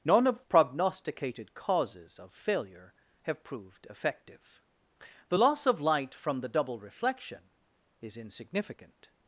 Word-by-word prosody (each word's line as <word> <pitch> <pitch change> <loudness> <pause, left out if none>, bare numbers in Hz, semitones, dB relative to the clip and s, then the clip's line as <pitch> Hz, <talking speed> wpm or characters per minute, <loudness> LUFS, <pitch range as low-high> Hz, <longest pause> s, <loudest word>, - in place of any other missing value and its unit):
None 245 +4 +7
of 250 0 +1
prognosticated 155 - +2
causes - - -2
of - - -18
failure 90 -1 -4 0.3
have - - -5
proved 95 -1 -13
effective. - - -6 0.7
The 180 - +3
loss 285 +7 +5
of 250 - +4
light 150 -3 +1
from 145 -4 -3
the 130 - -6
double 130 -6 -1
reflection 235 - -4 0.6
is 110 -1 -9
insignificant. 115 - -7
150 Hz, 125 wpm, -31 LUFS, -, 0.7 s, None